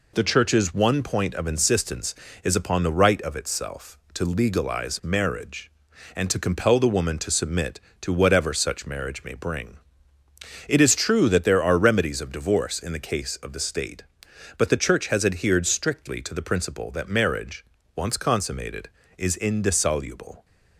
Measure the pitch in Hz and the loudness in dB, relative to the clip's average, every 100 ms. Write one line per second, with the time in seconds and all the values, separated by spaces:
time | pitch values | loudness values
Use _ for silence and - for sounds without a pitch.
0 | _ - 104 131 117 117 92 101 110 143 | _ -2 2 4 4 4 2 2 2 2
1 | 127 107 95 - 82 78 - 117 - 64 | -2 -2 -2 -4 -4 0 2 0 0 -8
2 | - - - - 98 95 - 90 85 80 | -8 -12 -20 -6 -2 -2 0 0 2 6
3 | 101 104 80 64 - - 50 50 - - | 4 4 -4 -8 -6 -6 -6 -12 -16 -20
4 | _ - 87 87 117 90 65 60 62 - | _ -4 0 2 2 2 -2 -4 -6 -6
5 | 85 101 95 57 - - - _ _ - | -2 0 0 -2 -10 -14 -16 _ _ -20
6 | - - 92 - - 87 110 127 127 98 | -16 -6 -4 -2 -2 0 4 4 4 2
7 | 82 80 - - 85 87 73 - _ _ | 0 -4 -4 -2 -2 -2 -4 -8 _ _
8 | - 87 92 92 78 73 78 - - 69 | -4 4 6 6 2 -2 -2 -4 -10 -8
9 | 67 69 - 65 85 76 58 - _ _ | -8 -10 -14 -10 -8 -8 -10 -20 _ _
10 | _ _ _ _ - - - 143 147 - | _ _ _ _ -20 -18 0 4 4 4
11 | - 226 135 90 92 95 82 90 113 107 | 2 4 6 4 4 4 4 4 6 4
12 | 80 69 69 71 78 101 62 - 85 78 | 0 -4 -8 -6 0 0 0 -8 -6 -8
13 | - - - - 71 69 - - 62 - | -4 -6 -6 -10 -12 -8 -6 -6 -8 -12
14 | - _ - - - - 113 123 - 175 | -20 _ -20 -20 -20 -2 2 2 2 0
15 | - 107 101 92 - 90 87 - 160 - | 0 0 0 0 2 2 2 -2 -2 -6
16 | - 62 - - - 95 - 69 55 - | -10 -12 -8 -10 -4 -4 -4 -10 -8 -8
17 | 69 107 101 58 55 - _ _ _ - | -4 0 0 -2 -8 -16 _ _ _ -6
18 | 98 - - 113 - 67 57 55 - _ | -4 -2 0 0 -2 -8 -8 -12 -16 _
19 | _ - 92 - 107 107 95 - - 76 | _ -4 -4 0 -2 0 2 2 0 0
20 | 65 60 - - _ _ _ | -4 -12 -18 -20 _ _ _